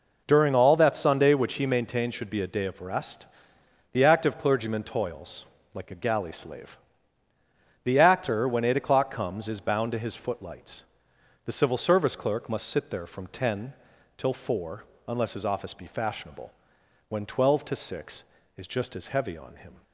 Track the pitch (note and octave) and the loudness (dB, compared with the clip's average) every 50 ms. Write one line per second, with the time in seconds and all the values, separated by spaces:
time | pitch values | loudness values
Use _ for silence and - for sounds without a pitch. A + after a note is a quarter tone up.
0 | _ _ _ _ _ - D3 D3 D3+ D3 C3+ B2+ B2 C#3 D#3 D#3+ D#3+ C#3+ - - | _ _ _ _ _ 4 6 6 6 6 6 6 8 8 8 8 6 4 4 2
1 | - D3+ C#3 C3+ C#3 C#3+ D3 C#3 B2 A2 - - C#3 C3+ C3 B2 A#2 G2+ - A#2+ | 2 2 4 6 6 6 6 4 2 0 0 -4 -2 0 0 -2 -2 -2 -2 -2
2 | A#2+ A#2+ A2+ - A#2 G2 A2 G#2 F#2+ F2+ - G#2+ G2 F#2+ F2 - F2+ F#2 G2 C3 | -2 -2 -4 -8 -8 -4 -4 -4 -4 -2 -2 -4 -4 -4 -6 -8 -10 -6 -6 -6
3 | D#3 - - - - _ _ - _ _ _ _ _ _ _ _ _ _ _ B2+ | -6 -8 -16 -18 -18 _ _ -20 _ _ _ _ _ _ _ _ _ _ _ 4
4 | C3 D3+ E3 D#3+ - D3 - - - C#3+ C3+ B2 A2 A2 A2 A2 G#2 - - A#2+ | 6 6 6 6 4 -2 -2 0 2 2 2 2 0 -4 -4 -4 -6 -4 -4 -4
5 | G2+ F2 E2 C#2+ E2 - - - - _ _ _ _ _ _ G2 F#2+ - F#2+ F2 | -4 -4 -6 -10 -14 -14 -16 -16 -16 _ _ _ _ _ _ -12 -12 -12 -12 -6
6 | - A#2+ A2+ G#2+ F#2 E2 D#2+ - - E2 D2 D#2 - - - _ _ _ _ _ | -2 -2 -2 -2 -2 -6 -10 -12 -12 -12 -14 -14 -16 -18 -20 _ _ _ _ _
7 | _ _ _ _ _ _ _ _ _ _ _ _ _ _ _ _ _ B2+ B2+ C#3 | _ _ _ _ _ _ _ _ _ _ _ _ _ _ _ _ _ 2 6 8
8 | D#3 F3+ F#3 F#3 - - A2+ G#2+ A#2+ C3+ A#2+ A#2 A#2 A#2+ B2+ C#3 - - C#3 C3+ | 8 8 8 4 0 -2 -2 0 0 0 0 0 0 2 0 0 2 4 2 2
9 | C#3 - - A2+ G2+ F2+ F2+ G#2+ G#2+ G#2+ A2 G2 - - G#2 G#2+ A2+ A#2+ A#2 A2 | 2 0 -4 -6 -6 -4 -4 -6 -6 -6 -8 -4 -2 -2 -2 -2 -2 -2 -4 -4
10 | A2+ A#2 - - - - A#2 - F#2 E2+ D2+ - _ - - - _ _ _ _ | -4 -6 -8 -6 -8 -8 -8 -8 -10 -12 -12 -14 _ -16 -16 -16 _ _ _ _
11 | _ _ _ _ _ _ _ _ _ - - - D3+ B2+ B2+ A#2+ - - F3+ F#3 | _ _ _ _ _ _ _ _ _ -6 0 2 2 2 2 -2 2 4 4 4
12 | D#3+ B2+ - - - A2+ G2+ - - - A2+ G#2+ - - - D3 - - A2+ F#2 | 4 0 -2 -2 -4 -4 -4 -4 -4 -4 -6 -4 -4 -2 -2 -4 -4 -4 -8 -8
13 | E2+ - - - F#2+ - - - C3 A#2+ G#2 G2+ A2 C3+ C3+ _ _ _ _ _ | -8 -10 -12 -12 -12 -12 -6 -2 -2 -2 -2 -4 -8 -12 -14 _ _ _ _ _
14 | _ _ _ - - C3+ B2+ - - - B2 G2 E2+ D#2+ F#2+ G#2+ - _ _ _ | _ _ _ -4 -4 -4 -4 -4 -4 -4 -4 -4 -4 -8 -12 -14 -16 _ _ _
15 | _ - A#2+ A#2+ A#2 G#2+ - G#2 F#2 G#2 G2+ F#2+ - F#2+ - - F2+ E2+ - - | _ -6 -2 -2 -2 -2 -4 -4 -2 -2 -2 -2 -4 -10 -12 -14 -16 -10 -8 -4
16 | A2+ G#2+ G#2 - - D#2+ C#2+ - B1+ - _ _ _ _ _ _ _ _ _ _ | -4 -4 -6 -8 -16 -16 -14 -16 -16 -16 _ _ _ _ _ _ _ _ _ _
17 | _ _ A2 G#2+ G#2 - - - C3 C3+ D3 C#3+ - - C3+ - - - F#2 D#2+ | _ _ -6 -6 -6 -4 0 2 4 4 2 2 -2 -6 -8 -8 -6 -10 -10 -10
18 | D2+ - - - - _ _ _ _ _ _ - F#2 - - B2+ A#2+ - - F#2 | -10 -12 -14 -14 -14 _ _ _ _ _ _ -18 -14 -6 -4 -4 -4 -4 -8 -12
19 | - - - C3+ B2+ G#2+ E2+ D#2+ C#2 B1 - - - F2 - - _ _ | -12 -4 -4 -4 -4 -4 -10 -12 -14 -18 -20 -20 -20 -20 -20 -20 _ _